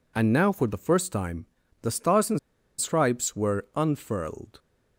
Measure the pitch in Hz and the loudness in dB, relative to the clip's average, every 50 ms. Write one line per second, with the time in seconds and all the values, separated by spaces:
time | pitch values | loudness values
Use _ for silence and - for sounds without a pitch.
0 | _ _ _ 110 113 110 113 151 190 208 190 - 135 107 104 98 - - 165 185 | _ _ _ 2 2 4 4 4 4 2 2 0 -2 -2 -2 -6 0 2 2 2
1 | 180 - - 104 92 87 85 82 80 _ _ _ _ _ _ _ - 117 - - | 2 -2 -4 -4 -4 -4 -6 -8 -10 _ _ _ _ _ _ _ -6 -6 -6 -2
2 | - 165 185 214 208 - 214 147 _ _ _ _ _ _ _ - - - - 160 | 0 2 2 2 2 2 -2 -4 _ _ _ _ _ _ _ -8 -6 -2 0 2
3 | 147 123 123 120 - - - 104 107 104 101 101 - _ _ 151 156 160 147 - | 2 2 0 -2 -4 -8 -4 -2 0 0 0 -2 -4 _ _ -2 0 0 -2 -2
4 | - - 113 95 80 78 - - - - _ - _ _ _ _ _ _ _ | -4 -6 -6 -4 -4 -6 -8 -12 -16 -18 _ -20 _ _ _ _ _ _ _